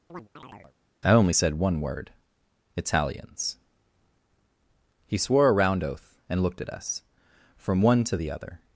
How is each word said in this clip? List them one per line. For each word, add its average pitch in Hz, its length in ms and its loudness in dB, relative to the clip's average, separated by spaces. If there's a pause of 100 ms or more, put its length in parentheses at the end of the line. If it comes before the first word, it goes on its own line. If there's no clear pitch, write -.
(1040)
I 95 80 4
only 101 220 6
said 80 240 0
one 87 240 0
word: 67 320 -8 (640)
"Italians." - 800 -4 (1500)
He 107 100 -4
swore 139 320 2
a 113 60 4
round 95 280 2
oath, - 360 -10 (100)
and 90 140 -2
looked 90 180 -2
at - 80 -8
us, - 360 -12 (520)
from 95 240 -2
one 120 240 4
to 95 140 -4
the 78 160 -4
other. 85 300 -12 (140)